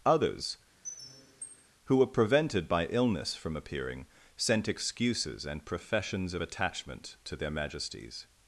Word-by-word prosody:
Others, - - +3 1.3
who 135 - +5
were 130 0 +8
prevented 115 - +4
by 85 -1 +3
illness 120 -5 +2
from 80 -2 -6
appearing, 65 -3 -6 0.3
sent - - +3
excuses 120 -9 0
and 75 +1 -7
professions 90 -2 -2
of 85 - -2
attachment 85 0 -4
to - - -7
their 75 - -4
Majesties. 75 -1 -6
90 Hz, 120 wpm, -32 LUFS, 75-120 Hz, 1.3 s, were